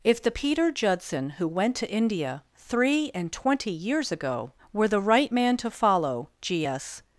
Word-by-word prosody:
If 235 0 +3
the 235 - +3
Peter 305 +7 +1
Judson 180 - -1
who 170 -3 0
went 195 +9 0
to 230 -3 -3
India 170 - -1
three 270 +4 +1
and 170 -2 -5
twenty 265 -6 0
years 235 - -2
ago 130 -5 -4 0.2
were 215 +1 +3
the 210 -2 +2
right 230 +5 +4
man 245 0 +3
to 235 -1 -4
follow, 155 - +2
G 165 -4 -1
S. 135 -1 -6
215 Hz, 175 wpm, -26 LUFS, 165-245 Hz, 0.2 s, right